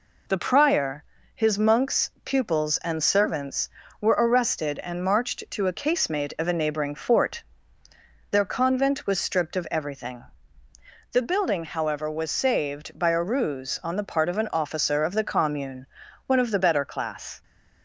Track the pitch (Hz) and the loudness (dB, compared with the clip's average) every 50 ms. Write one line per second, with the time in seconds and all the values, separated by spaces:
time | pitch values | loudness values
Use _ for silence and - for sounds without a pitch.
0 | _ _ _ _ _ _ 196 175 - - 247 277 302 294 214 151 139 135 139 156 | _ _ _ _ _ _ -4 -2 0 2 4 6 6 6 4 2 0 -2 -6 -8
1 | - - _ - - _ _ - 220 220 196 202 214 220 220 240 262 269 - - | -14 -20 _ -20 -20 _ _ 0 0 0 2 4 4 4 4 4 2 0 -2 -4
2 | - - _ _ _ - - 269 240 - 170 156 151 151 156 - - 175 160 160 | -4 -4 _ _ _ 0 0 0 2 2 0 0 0 0 -2 -4 -2 -4 -2 -2
3 | - - - 196 208 269 180 147 143 139 - - - - - - - - - _ | -2 2 2 2 2 2 0 -4 -4 -6 -6 -6 -6 -8 -10 -20 -20 -20 -12 _
4 | - 214 226 - 233 233 240 254 240 226 - - - 196 151 - - 175 175 175 | 2 2 4 4 4 4 4 2 2 0 -2 -2 -2 -4 -4 -4 -6 -6 -6 -2
5 | 180 185 196 226 240 - - - - _ - - 196 185 180 - - 302 339 - | 0 2 2 2 0 -2 -8 -8 -10 _ -4 -2 0 0 -2 -2 -2 -2 0 0
6 | - - 160 151 143 143 - - 165 175 175 165 156 151 147 151 147 143 147 - | -2 -2 -2 -4 -2 -4 -4 -2 -2 0 0 0 0 0 0 -2 -2 -2 -4 -6
7 | - - 240 202 131 - - - - _ - - _ _ - _ _ - - - | 2 4 4 4 4 2 -2 -12 -14 _ -20 -20 _ _ -20 _ _ -20 -20 -20
8 | - _ - _ - _ - 208 202 196 - - 254 262 262 254 269 277 285 - | -20 _ -20 _ -8 _ 0 0 0 0 0 0 2 2 2 2 2 0 0 0
9 | - - 196 - - - - 185 170 - - 185 170 - 170 160 143 147 139 - | -2 -2 -2 -2 -2 0 0 0 -2 0 -2 -4 -4 -2 -4 -4 -4 -4 -8 -8
10 | 127 127 127 120 117 - - - - _ - - - - _ - - - - - | -8 -10 -10 -10 -14 -20 -20 -20 -20 _ -20 -20 -20 -20 _ -20 -20 -20 -20 -20
11 | - _ - 247 233 254 359 403 392 277 202 170 165 - - 165 156 156 151 143 | -20 _ 0 0 2 2 0 0 2 2 0 -2 -2 -4 -2 0 0 0 0 0
12 | 156 156 156 156 160 156 - - - 262 240 175 151 143 143 147 - - - - | -2 -4 -2 -2 -4 -2 -2 0 2 2 2 2 0 -2 -4 -8 -10 -14 -6 0
13 | 175 170 170 170 175 180 240 277 226 160 143 131 131 131 - - - 170 175 202 | 2 2 2 2 2 0 0 0 0 0 -2 -4 -6 -6 -8 -6 -4 -4 -4 -4
14 | 202 - - 160 156 170 175 208 220 - - 165 151 - - 156 - - 147 147 | -4 0 0 2 2 2 2 -2 -2 0 0 -2 -2 -2 -4 -4 -2 0 0 0
15 | 151 175 196 214 208 - - 175 160 147 147 147 139 135 131 127 131 _ _ - | 0 0 0 -2 -4 0 2 2 2 2 0 -2 -4 -6 -8 -12 -14 _ _ -20
16 | - - - - _ - 262 254 247 233 214 185 180 175 156 147 143 - - 139 | -20 -20 -20 -20 _ 0 2 2 2 2 0 2 4 4 4 2 0 -2 -4 -4
17 | 120 110 101 - - - - - _ _ _ _ _ _ _ _ | -4 -4 -6 -10 -14 -14 -14 -16 _ _ _ _ _ _ _ _